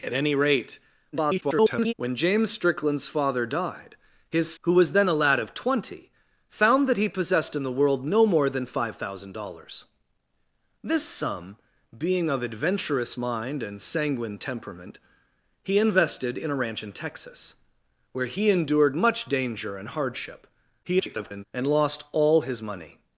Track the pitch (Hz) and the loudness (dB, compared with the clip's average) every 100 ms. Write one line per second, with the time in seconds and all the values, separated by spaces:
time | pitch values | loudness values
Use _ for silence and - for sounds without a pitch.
0 | - 127 147 139 143 139 107 - _ _ | -4 -2 0 2 4 2 0 -14 _ _
1 | _ - 151 185 143 156 220 123 226 233 | _ -2 0 0 0 4 4 4 -2 -2
2 | 123 123 170 208 214 - 175 170 151 147 | -4 0 2 2 2 2 0 0 -2 -2
3 | - 151 139 127 117 147 175 - - - | -2 -2 0 0 -2 -4 -6 -10 -20 -20
4 | _ _ _ 165 160 - 170 175 165 185 | _ _ _ 0 2 2 4 4 6 4
5 | 196 151 147 135 110 - 247 262 - 82 | 2 2 4 2 -2 -4 -2 -2 -4 -14
6 | - _ _ _ _ - 214 269 269 190 | -18 _ _ _ _ 2 4 4 4 2
7 | 208 190 165 180 147 147 135 127 143 135 | 0 0 2 2 2 -2 -4 2 2 2
8 | 135 208 220 165 139 127 123 135 117 98 | 2 4 4 4 2 0 -4 -4 -4 -4
9 | 101 98 98 101 104 82 76 - - _ | -8 -6 -10 -8 -8 -10 -14 -14 -16 _
10 | _ _ _ _ _ _ _ _ 208 311 | _ _ _ _ _ _ _ _ -4 2
11 | - - 135 95 87 104 _ _ _ 113 | 4 4 0 -4 -10 -18 _ _ _ -8
12 | 170 185 165 135 120 107 156 196 - 139 | -2 0 0 -2 -4 -2 -2 0 0 0
13 | 117 - 123 117 117 147 107 101 - 160 | 0 -2 -4 -4 -4 -6 -8 -2 0 0
14 | 151 127 113 101 - 120 - 90 90 - | 0 -2 -6 -6 -8 -8 -10 -14 -16 -18
15 | _ _ _ _ _ _ - 196 220 185 | _ _ _ _ _ _ 0 2 4 4
16 | 170 - 123 135 156 143 117 110 104 - | 2 0 -2 -4 -4 -2 -4 -4 -10 -8
17 | 160 - 82 - - - _ _ _ _ | -8 -6 -6 -6 -8 -10 _ _ _ _
18 | _ 131 123 190 214 185 143 151 147 139 | _ -6 -4 0 2 2 2 4 4 4
19 | 226 - - 135 127 107 107 98 104 156 | 0 0 -2 -2 -2 -6 -8 -8 -10 -6
20 | 135 117 - - _ _ _ _ - 180 | -4 -4 -8 -12 _ _ _ _ -2 0
21 | - 110 101 101 101 123 135 151 143 - | 0 -8 -10 -12 -10 -4 0 2 2 -2
22 | - 160 151 160 127 117 107 95 80 _ | -2 2 4 4 2 -6 -6 -10 -12 _
23 | _ | _